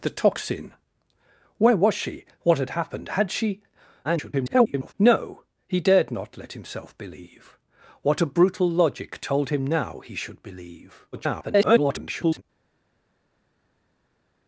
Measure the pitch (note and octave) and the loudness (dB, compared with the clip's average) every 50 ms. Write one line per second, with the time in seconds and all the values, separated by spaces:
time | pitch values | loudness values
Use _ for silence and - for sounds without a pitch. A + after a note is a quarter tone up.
0 | - D#3+ - - - G#3 - - - - A2 D#2 D#2 - - _ _ _ _ _ | -4 -6 -4 2 2 2 2 2 -6 -6 -6 -6 -6 -14 -18 _ _ _ _ _
1 | _ _ _ _ _ _ _ _ _ _ _ _ G#3 A#3+ A#3 E3 F3 A3 - - | _ _ _ _ _ _ _ _ _ _ _ _ 4 4 4 4 2 2 2 0
2 | - A#2+ D#2+ - - _ _ _ _ E3+ E3 C3+ C3+ B2+ - E3 E3 - - - | -6 -8 -8 -10 -16 _ _ _ _ 2 2 2 0 -2 -2 -6 -4 -4 -8 -10
3 | - - - - G#3 F3+ - - A3+ G#3+ G3 - _ _ _ _ _ _ _ _ | -8 -4 -2 -2 -2 -2 -2 -2 -2 -2 -2 -6 _ _ _ _ _ _ _ _
4 | _ D3 E3+ D#3 - G#2 - C3+ B2+ - - B3+ A#3 - - C3 B2+ - - - | _ -2 -2 -2 -2 -4 -4 -4 -4 2 4 2 4 4 2 -6 -6 -8 -2 4
5 | G3 A#3+ G#3+ - - - F2 - _ _ _ _ _ _ - F3+ E3+ F#3+ F#3+ F#3 | 4 6 6 4 0 -8 -12 -16 _ _ _ _ _ _ -4 0 4 4 4 4
6 | D3 - B2 G2 G2+ - - - F#2 - - A2 F#2+ - - - - - _ - | 4 2 -4 -8 -8 -8 -12 -16 -16 -12 -14 -14 -14 -12 -12 -12 -12 -14 _ -14
7 | G#2+ F#2 E2 - F2+ F2 - - - - - _ _ _ _ _ - - - _ | -14 -14 -12 -16 -18 -20 -20 -20 -20 -20 -20 _ _ _ _ _ -20 -20 -20 _
8 | _ C#3+ D3 - E3+ C#3+ - E3+ F3+ F#3+ F#3 - F#3 F3 E3+ E3+ E3+ C#3+ - - | _ 0 2 2 0 0 4 4 4 4 4 0 -2 0 4 4 2 2 2 -4
9 | F#2 - - - - - C#3 C#3+ C#3+ B2+ D3+ C#3 C3+ C3+ F#3+ D3+ A#2 E2+ D#2 C#2 | -12 -12 -10 -12 -4 -2 0 0 0 0 -2 -2 0 0 0 -2 -2 -4 -8 -14
10 | - - - A#2 - - F#2+ _ - G#2 F#2 F#2 F2 F2 F2 E2+ - G2 - - | -14 -12 -12 -10 -10 -12 -14 _ -16 -16 -14 -14 -14 -14 -16 -18 -20 -20 -20 -20
11 | _ _ - - - D3+ A2+ D#2+ - A2+ C#3 D3+ - D#3+ A3+ A#3 D3 C#3+ - - | _ _ -16 -6 -6 -6 -6 -4 -6 0 2 2 4 4 4 4 4 0 -2 -4
12 | A#2+ - - - - E3 D#3+ - - _ _ _ _ _ _ _ _ _ _ _ | -10 -10 -10 -2 -2 -2 -2 -2 -10 _ _ _ _ _ _ _ _ _ _ _
13 | _ _ _ _ _ _ _ _ _ _ _ _ _ _ _ _ _ _ _ _ | _ _ _ _ _ _ _ _ _ _ _ _ _ _ _ _ _ _ _ _
14 | _ _ _ _ _ _ _ _ _ | _ _ _ _ _ _ _ _ _